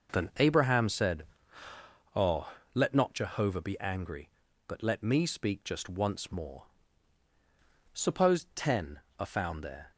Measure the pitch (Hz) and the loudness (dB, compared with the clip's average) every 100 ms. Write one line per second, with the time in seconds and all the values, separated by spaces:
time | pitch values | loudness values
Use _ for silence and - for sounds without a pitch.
0 | _ 95 82 - 151 151 131 123 110 - | _ -2 -2 4 6 6 4 4 2 2
1 | 101 80 - _ _ - - - - - | 0 0 -8 _ _ -20 -18 -18 -20 -20
2 | _ - 92 80 - - _ 120 139 135 | _ 2 2 2 -4 -18 _ -2 2 2
3 | 127 - 101 - 101 90 90 98 101 95 | 2 -2 -4 0 0 0 -6 -4 -4 -4
4 | 87 73 - _ _ _ - - 110 101 | -6 -10 -12 _ _ _ -12 -4 -2 -2
5 | 110 139 170 - 107 98 - 87 - 92 | 0 2 0 -2 -2 -2 -6 -6 -6 -2
6 | 101 98 - 95 73 67 - _ _ _ | -2 -2 -6 -8 -8 -12 -18 _ _ _
7 | _ _ _ _ _ _ _ _ _ - | _ _ _ _ _ _ _ _ _ -2
8 | - - 185 175 - - 151 117 71 76 | -2 4 4 4 -2 -4 0 0 0 -12
9 | _ - - - 90 80 73 67 - | _ -8 -4 -4 -4 -6 -8 -12 -16